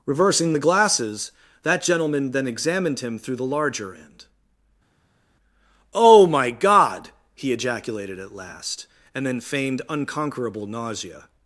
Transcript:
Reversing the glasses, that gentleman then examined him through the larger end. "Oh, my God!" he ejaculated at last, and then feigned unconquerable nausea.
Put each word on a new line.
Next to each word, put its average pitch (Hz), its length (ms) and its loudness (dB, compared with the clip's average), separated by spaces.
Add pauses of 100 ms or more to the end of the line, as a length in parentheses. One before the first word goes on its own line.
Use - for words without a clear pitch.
Reversing 165 480 2
the 151 80 0
glasses, 147 720 0 (320)
that 175 200 0
gentleman 151 480 0
then 135 160 -2
examined 156 540 -4
him 117 180 -8
through 131 160 -8
the 123 80 -8
larger 131 500 -4
end. - 360 -20 (1700)
"Oh, 220 320 10
my 139 240 2
God!" 123 600 2 (240)
he 131 200 -4
ejaculated 107 640 -6
at 101 160 -16
last, - 500 -14 (280)
and 135 120 -6
then 127 140 -2
feigned 135 480 -4
unconquerable 131 760 -6
nausea. 104 640 -10 (160)